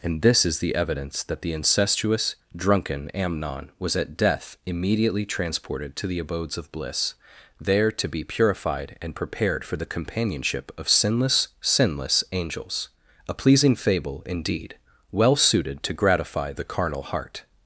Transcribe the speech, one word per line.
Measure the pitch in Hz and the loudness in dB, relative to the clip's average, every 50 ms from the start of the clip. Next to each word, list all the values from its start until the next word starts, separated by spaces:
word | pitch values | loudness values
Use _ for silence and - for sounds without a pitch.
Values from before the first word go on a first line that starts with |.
| - | 0
And | 87 82 80 90 | -2 -2 4 6
this | 117 123 - - | 6 6 6 2
is | 87 80 - | 2 0 0
the | - 82 - | -2 0 0
evidence | 80 87 80 78 69 69 69 - - - | 0 0 0 -2 -4 -4 -6 -8 -8 -6
that | - 80 - | -6 -6 -4
the | - 85 80 | -4 -4 -4
incestuous, | 78 76 - - - 101 98 - - - 107 110 110 - - - _ _ _ - | -2 0 2 4 4 4 2 2 0 2 0 0 0 0 -4 -4 _ _ _ -12
drunken | 85 87 98 101 95 - - 71 71 - - - | -2 2 4 4 4 2 -2 -6 -6 -6 -6 -4
Amnon | 95 95 90 85 78 76 73 67 67 76 - _ | -2 -2 -2 -2 -2 -2 -4 -6 -6 -10 -12 _
was | _ 92 85 - | _ -4 -2 0
at | 92 82 - 76 | 0 -2 -4 0
death | - 107 98 78 73 - - - _ _ | 2 2 2 2 2 -4 -16 -20 _ _
immediately | 92 87 87 90 98 107 107 110 113 90 104 104 | -6 -4 -2 0 2 2 2 2 2 2 0 -4
transported | - - - 90 85 76 - - - 71 67 73 71 69 | -4 -2 -2 -2 -2 -2 -6 -6 -6 -6 -6 -6 -8 -8
to | - - | -6 -4
the | 92 90 85 | -4 -2 -4
abodes | 80 76 85 85 82 76 - | -4 -4 -4 -4 -4 -4 -6
of | 87 80 _ | -10 -10 _
bliss, | - 80 69 64 - - - - - _ _ - - - - _ _ _ | -8 -8 -8 -6 -4 -4 -4 -4 -6 _ _ -20 -20 -20 -20 _ _ _
there | - 101 95 104 110 110 | 0 2 4 4 4 2
to | - - - 82 | 0 -2 -4 -2
be | - 80 | -4 -4
purified | 71 - - - 113 107 95 - - 82 73 69 71 - - - | -6 -6 2 2 4 4 4 0 -2 -2 -2 -2 -6 -8 -10 -8
and | - 82 76 | -8 -8 -6
prepared | - - - - - 110 95 82 67 | -6 -6 -6 -2 -2 0 0 0 -2
for | - - - | -4 -6 -6
the | 78 80 | -6 -4
companionship | - - 87 78 - - 110 117 107 82 67 65 - - 67 - - - | -6 -4 -6 -6 -4 -4 -2 -2 -2 -2 -2 -4 -4 -4 -4 -8 -10 -12
of | - 82 - | -8 0 2
sinless | - - - 107 113 120 127 131 - - - - _ _ | 2 4 4 2 2 2 2 2 2 2 0 -2 _ _
sinless | - - - - 127 98 76 69 65 65 - - - _ | -2 0 2 4 4 2 2 -2 -2 0 0 0 0 _
angels! | 95 92 85 80 - - - - - - - - _ _ _ _ _ _ - | -4 -4 -2 -2 -6 -8 -8 -8 -8 -8 -8 -10 _ _ _ _ _ _ -8
A | - 104 | -8 -8
pleasing | - - 135 139 135 143 139 120 | 2 6 6 6 8 8 4 4
fable | - - 107 95 85 69 73 67 - - | 4 2 2 2 2 0 -4 -8 -8 -6
indeed, | - 90 87 78 - 92 - - - - _ _ _ _ _ _ _ | -6 -6 -4 -2 -2 -4 -4 -4 -10 -16 _ _ _ _ _ _ _
well | - 95 110 123 139 | 2 4 4 6 6
suited | 139 - - - 95 76 71 69 67 - | 4 4 4 4 2 0 0 -6 -6 -6
to | - 87 | -8 -2
gratify | - 104 98 92 80 76 - - - 71 71 | 2 4 4 4 4 0 -4 -4 -4 -4 -4
the | 69 - - | -6 -8 -8
carnal | - - - 90 80 73 69 | -6 -2 -2 -2 -2 -2 -6
heart! | 69 - - 80 - - - - - _ _ _ _ | -6 -4 -6 -6 -6 -8 -16 -18 -18 _ _ _ _